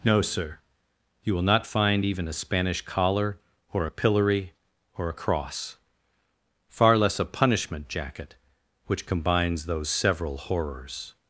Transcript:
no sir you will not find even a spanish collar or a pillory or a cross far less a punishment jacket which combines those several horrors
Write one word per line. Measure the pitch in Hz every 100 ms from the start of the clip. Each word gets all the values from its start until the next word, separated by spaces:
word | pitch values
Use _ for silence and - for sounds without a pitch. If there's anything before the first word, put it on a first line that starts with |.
no | 113 107
sir | 92 - 80 76 _ _ _ _ _ _
you | -
will | 90
not | 92 110
find | - 110 104 101
even | 101 92 82
a |
spanish | 78 - 92 92 87
collar | - - 92 101 104 98 _ _ _
or | 98
a | 80
pillory | - 113 104 101 101 90 _ _ _ _
or | - 85
a |
cross | - - 80 69 - - - _ _ _ _ _ _ _ _ _
far | - 113 110
less | 104 -
a | 87
punishment | - 131 107 - 78 73
jacket | 85 73 - - - _ _ _ _ -
which | 98 -
combines | 90 80 87 87 82 82
those | 80 78
several | - 104 82 82 69
horrors | - 90 78 65 67 - - _